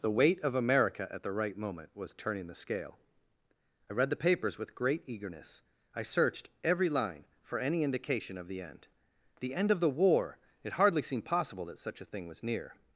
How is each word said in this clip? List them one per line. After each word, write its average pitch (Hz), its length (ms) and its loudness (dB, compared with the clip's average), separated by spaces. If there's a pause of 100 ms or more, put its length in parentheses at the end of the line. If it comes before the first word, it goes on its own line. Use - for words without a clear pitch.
The 110 100 2
weight 147 300 6
of 131 140 0
America 120 560 2
at 92 100 -8
the 101 100 -4
right 104 240 -2
moment 92 380 -6
was 98 220 -8
turning 98 320 -4
the 82 80 -12
scale. 90 420 -6 (920)
I - 20 -6
read 127 180 2
the 143 160 -2
papers 165 320 2
with 107 160 -8
great 143 320 0
eagerness. 98 560 -10 (340)
I 113 80 -4
searched - 460 0 (140)
every 175 240 2
line 104 380 -2 (160)
for - 160 -6
any 151 260 0
indication 127 540 -2
of 87 100 -8
the 92 140 -6
end. 82 280 -14 (500)
The 127 160 -4
end 202 160 2
of 180 100 2
the 165 80 6
war!! 135 480 4 (260)
It 107 100 -6
hardly 180 280 4
seemed 131 240 -4
possible 117 400 -2
that 85 140 -12
such - 200 -8
a 95 60 -10
thing 90 220 -8
was 82 160 -12
near. 104 340 -4 (180)